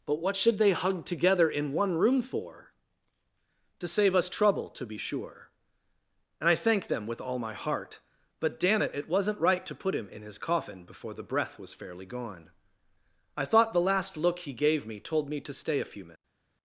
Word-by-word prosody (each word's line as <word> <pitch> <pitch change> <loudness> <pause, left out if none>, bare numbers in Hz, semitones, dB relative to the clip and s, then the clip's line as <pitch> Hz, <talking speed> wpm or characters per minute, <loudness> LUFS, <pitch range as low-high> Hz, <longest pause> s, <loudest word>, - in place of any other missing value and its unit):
"But 150 - 0
what 185 +6 -2
should 215 +2 +6
they 210 -2 +5
hug 185 -1 -1
together 175 -1 +4
in 145 -2 -3
one 190 +1 +1
room 245 +9 +3
for?" 255 - -9 1.0
"To 175 - -5
save 190 +2 +5
us 180 -1 +5
trouble, 205 +2 +2
to 125 - -8
be 110 -2 -10
sure." - - -6 0.9
"And 165 - +3
I 170 - +6
thank 215 +2 +1
them 105 - -3
with 115 +1 -6
all 125 0 -4
my 110 -2 -5
heart; - - -5 0.4
but, 160 - -2
damn 210 +4 +4
it, - - -1
it 145 +2 -6
wasn't 200 +4 0
right 185 -1 +2
to - - -3
put 190 -1 -3
him 100 - -6
in 105 - -14
his 105 -1 -8
coffin 105 - -3
before - - -12
the - - -11
breath - - -3
was - - -8
fairly 90 +1 -12
gone. 95 -8 -10 0.8
I - - -1
thought 225 0 +4
the 175 - +4
last 190 -1 +1
look 175 +2 +1
he 150 -6 -8
gave 150 +3 +1
me 110 -2 -9
told 155 +4 -2
me 150 -1 -4
to 140 - -8
stay 145 +1 0
a - - -3
few 100 -2 -13
minutes." 85 -1 -21
165 Hz, 210 wpm, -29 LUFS, 125-190 Hz, 1.0 s, should